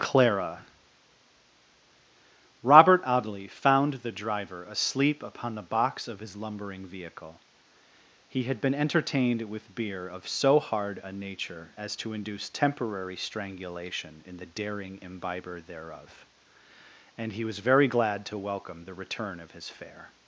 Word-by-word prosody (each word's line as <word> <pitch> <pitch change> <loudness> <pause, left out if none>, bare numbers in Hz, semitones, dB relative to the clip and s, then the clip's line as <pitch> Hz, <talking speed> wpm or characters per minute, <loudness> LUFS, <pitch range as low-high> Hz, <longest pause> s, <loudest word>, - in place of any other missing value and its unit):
CLARA. 120 -7 +3 2.0
Robert 160 +8 +11
Audley 110 -6 -1
found 135 +5 +3
the 120 -1 -6
driver 105 -5 -5
asleep 135 +9 +1
upon 120 -1 -8
the 105 - -8
box 115 +6 -1
of 110 -4 -9
his 105 -2 -13
lumbering 105 -3 -9
vehicle. 85 -3 -14 0.9
He 130 - -2
had 125 -2 -3
been 135 +3 +2
entertained 140 -5 +1
with 110 0 -11
beer 100 -6 -5
of 95 0 -12
so 140 +2 +5
hard 105 -8 -4
a 95 - -11
nature 95 -4 -9
as 105 0 -6
to 110 - -6
induce 105 -1 -7
temporary 110 -11 -2
strangulation 90 -6 -7
in 90 -1 -15
the 90 - -12
daring 100 +1 -7
imbiber 90 -1 -8
thereof, 80 -1 -15 0.9
and 110 -1 -6
he 115 +3 -5
was 110 -2 -5
very 130 +5 +6
glad 110 -4 +1
to 105 - -7
welcome 95 -4 -7
the 95 0 -13
return 95 -1 -7
of 85 - -18
his - - -12
fare. - - -16
105 Hz, 140 wpm, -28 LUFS, 95-120 Hz, 2.0 s, Robert